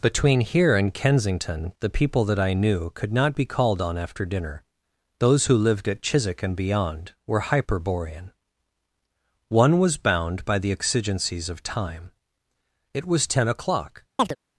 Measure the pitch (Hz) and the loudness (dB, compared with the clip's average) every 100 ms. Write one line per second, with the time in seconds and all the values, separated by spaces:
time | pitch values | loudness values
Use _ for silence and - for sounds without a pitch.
0 | 120 - 147 131 117 170 175 101 98 - | 0 2 2 4 2 2 4 4 2 0
1 | 135 139 104 90 - 80 85 - 107 - | 2 2 2 -4 -4 -6 -8 -6 -2 0
2 | 143 131 104 101 95 95 107 92 82 - | 2 2 0 0 0 2 2 0 -4 -6
3 | 104 117 147 143 131 - 123 92 87 85 | -2 0 0 -2 -4 0 0 0 -2 -4
4 | 85 - 92 95 80 76 _ _ _ _ | -6 -6 -4 -4 -6 -10 _ _ _ _
5 | _ _ 120 143 - 120 110 107 101 101 | _ _ 2 4 4 4 4 0 -2 -4
6 | - 151 104 87 95 92 95 104 87 80 | 0 0 0 -4 -4 -2 0 0 -2 -4
7 | 90 _ - 107 - 143 - 98 87 90 | -14 _ -4 -2 0 -2 0 -4 -2 -4
8 | 82 80 92 _ _ _ _ _ _ _ | -6 -10 -16 _ _ _ _ _ _ _
9 | _ _ _ _ _ 113 131 175 185 147 | _ _ _ _ _ 4 6 6 2 2
10 | - 87 85 92 - 101 98 95 - 123 | 0 0 -2 -4 -2 -2 0 -2 -2 -2
11 | 104 95 - 87 85 85 - - 87 80 | -2 -4 -4 -6 -8 -10 -8 -6 -6 -10
12 | 90 _ _ _ _ _ _ _ _ 139 | -16 _ _ _ _ _ _ _ _ -10
13 | 175 170 - 135 117 120 - 156 73 - | -2 0 2 2 0 -2 -2 -2 -4 -18
14 | _ - 220 147 _ | _ -4 -2 -4 _